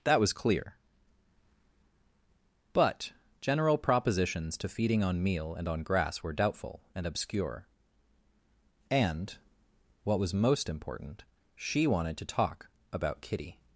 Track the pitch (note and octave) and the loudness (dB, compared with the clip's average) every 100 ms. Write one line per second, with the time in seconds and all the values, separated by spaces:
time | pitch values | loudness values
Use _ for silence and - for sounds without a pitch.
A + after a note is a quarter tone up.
0 | - D3 G#2 - A#2+ F#2 - - _ _ | 4 4 4 2 2 0 -2 -18 _ _
1 | _ _ _ _ _ _ _ _ _ _ | _ _ _ _ _ _ _ _ _ _
2 | _ _ _ _ _ _ _ - C3 - | _ _ _ _ _ _ _ 4 4 2
3 | - - _ _ - D3 D#3 D3+ - B2 | -12 -14 _ _ -2 2 2 2 4 2
4 | - F#2 F2+ E2+ D#2+ - - - A2+ A2 | 4 2 0 -2 -6 -6 -8 -2 2 2
5 | F#2+ F2 F#2+ F2 D#2+ E2+ E2 D#2+ D#2 F#2+ | 2 2 0 0 -4 -6 -4 -4 0 0
6 | D#2 - E2 D#2 G#2 - - - _ F#2 | 0 -4 -6 0 0 0 -12 -14 _ -6
7 | E2+ - - G#2 D#2+ - - _ _ _ | -6 -6 -4 -2 -2 -6 -14 _ _ _
8 | _ _ _ _ _ _ _ _ _ C#3 | _ _ _ _ _ _ _ _ _ 2
9 | G2 D#2+ G2 - _ _ _ _ _ _ | 2 0 -8 -12 _ _ _ _ _ _
10 | G#2 G2+ F#2 G2 A#2 C#3+ - D#2 - B1 | -2 0 0 2 2 2 -2 -6 -8 -10
11 | C#2+ - - _ _ _ - C#3+ D#3 F#2 | -12 -14 -20 _ _ _ -4 0 2 2
12 | E2 D#2 - - G#2 - - _ _ F2+ | 0 -4 -6 0 -2 -2 -20 _ _ -4
13 | D2+ - - F#2+ D2+ - _ | -4 -4 -6 -8 -8 -16 _